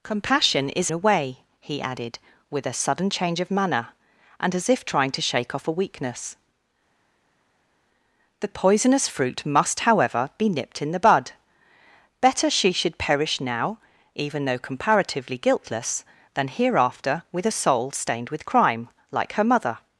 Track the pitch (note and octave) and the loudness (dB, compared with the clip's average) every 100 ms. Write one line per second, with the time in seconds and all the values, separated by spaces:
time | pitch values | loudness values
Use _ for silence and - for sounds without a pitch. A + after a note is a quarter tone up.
0 | - G#3+ - C#4 - C#3+ C3+ - F3+ E3 | -4 -6 0 2 2 0 -2 -2 -2 0
1 | G#3+ F#3+ C3 B2+ _ _ - C#3+ B2+ B2+ | 2 2 0 -8 _ _ -10 -6 -6 -6
2 | A#2 - _ _ _ C#3+ C3 A#2+ - C#3 | -10 -12 _ _ _ -6 -4 -4 -4 -2
3 | G3 - F3 E3+ F3+ G3 F#3+ B2 A#2 _ | -4 -2 -4 -4 -2 -2 0 -2 -4 _
4 | _ _ _ _ F#3 F3+ G#3 B3+ - D3+ | _ _ _ _ -4 -2 0 0 0 0
5 | C3+ D3 - C3 B2 C#3 - D#3+ G3 - | 0 -2 -2 -2 -2 -6 -4 -4 -4 -6
6 | C3 B2 - - _ _ _ _ _ _ | -8 -8 -14 -16 _ _ _ _ _ _
7 | _ _ _ _ _ _ _ _ _ _ | _ _ _ _ _ _ _ _ _ _
8 | _ _ _ _ G#3 - F#3+ G#3+ B3 C4+ | _ _ _ _ -10 2 4 6 4 4
9 | - - B2+ - D3+ C#3+ F3 - A#3 G#3+ | 0 -2 -2 -2 2 2 2 0 2 4
10 | B2 A#2 C3+ _ G#3+ D3+ A2+ - D3+ F3+ | 4 0 -4 _ 0 0 -6 -6 -6 4
11 | A3 D#3 B2+ - _ _ _ _ _ _ | 6 6 2 -18 _ _ _ _ _ _
12 | _ _ B3+ - D4+ - G3 F#3 F3 - | _ _ 2 4 0 2 0 0 -4 -4
13 | - C#3+ D#3 - C3 A#2 D3 A3 _ _ | 0 0 0 -2 -4 -2 -4 -6 _ _
14 | _ - D3 D3 C3+ B2 - C3 - G#3+ | _ -8 -6 -2 -2 -2 -4 -4 2 2
15 | - C#3+ B2 B2+ - - - A2+ - - | 2 -6 -6 -2 0 0 -2 -6 -4 -8
16 | - _ _ - C#3 - B3 F#3 B2 - | -10 _ _ -4 -4 0 2 4 2 0
17 | C3+ D#3 - F3 A3 - E3+ B2+ C3 - | -4 -4 -4 -4 -2 0 0 2 0 -6
18 | - A#2 A#2+ D3+ - B3+ F3 A#2 A#2+ _ | -4 -4 -6 -8 0 2 4 0 -10 _
19 | _ B2 - - A3 A#3+ - A2+ _ | _ -4 -2 0 2 2 0 -6 _